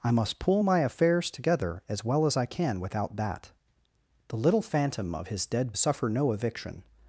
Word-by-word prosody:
I 120 - +1
must 115 -3 +1
pull 195 +3 +3
my 190 -3 +4
affairs 165 +5 +2
together 95 - -1
as 105 0 -5
well 145 +6 +2
as 145 -3 +2
I 125 - +2
can 140 - -2
without 100 +3 -5
that.' 105 -5 -5 0.8
The 115 - -6
little 220 - +4
phantom 140 - -2
of 85 +3 -8
his 105 -5 -3
dead 120 -1 -2
suffer 135 +1 +2
no 125 +3 +1
eviction. 110 +2 -6
120 Hz, 185 wpm, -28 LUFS, 105-155 Hz, 0.8 s, my